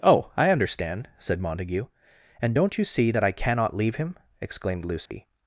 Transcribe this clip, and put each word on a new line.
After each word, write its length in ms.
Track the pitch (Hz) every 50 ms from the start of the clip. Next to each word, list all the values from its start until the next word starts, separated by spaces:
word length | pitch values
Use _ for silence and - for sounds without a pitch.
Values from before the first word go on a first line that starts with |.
| -
"Oh, 280 | 202 156 - - - _
I 120 | - - 185
understand," 580 | 190 143 101 - - - 87 80 85 101 131 - _
said 220 | _ - - 90 90
Montague. 480 | 92 82 80 87 92 87 90 95 120 - _ _ _ _ _ _ _ _ _ -
"And 140 | - 117 113
don't 240 | 139 180 202 -
you 80 | - 202
see 260 | - - - 120 113
that 140 | 110 113 101
I 80 | 98
cannot 440 | 95 - - 127 120 120 113 - -
leave 200 | 98 107 113 113
him?" 220 | - 156 170 180 - _ _ _ _
exclaimed 440 | - - - - - 98 92 87 82
Lucy. 420 | 85 85 82 - - 101 101 _ _ _ _ _